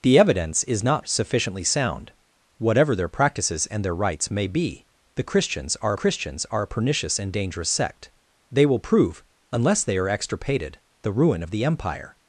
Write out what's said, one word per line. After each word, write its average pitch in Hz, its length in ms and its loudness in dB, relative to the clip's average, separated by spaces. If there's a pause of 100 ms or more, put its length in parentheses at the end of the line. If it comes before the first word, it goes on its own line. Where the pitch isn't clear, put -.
The 131 140 6
evidence 92 460 4
is 107 200 -2
not 127 220 0
sufficiently 98 580 -2
sound; - 480 -2 (460)
whatever 113 380 4
their 87 120 -2
practices 98 600 0
and 107 160 -4
their 87 120 0
rites 90 340 -2
may 101 160 0
be, 143 400 -4 (300)
the - 80 -2
Christians - 580 -2
are 107 120 0
Christians - 580 -4
are 107 120 0
a 101 40 -2
pernicious 117 540 -2
and 98 140 -6
dangerous 90 360 -4
sect. - 400 -4 (400)
They 139 160 6
will 127 140 2
prove, 135 440 2 (280)
unless 135 320 2
they 98 140 0
are 92 100 0
extirpated, 98 680 -4 (240)
the 107 100 -2
ruin 113 300 2
of 82 80 -6
the 107 160 -2
Empire. 101 500 -4 (140)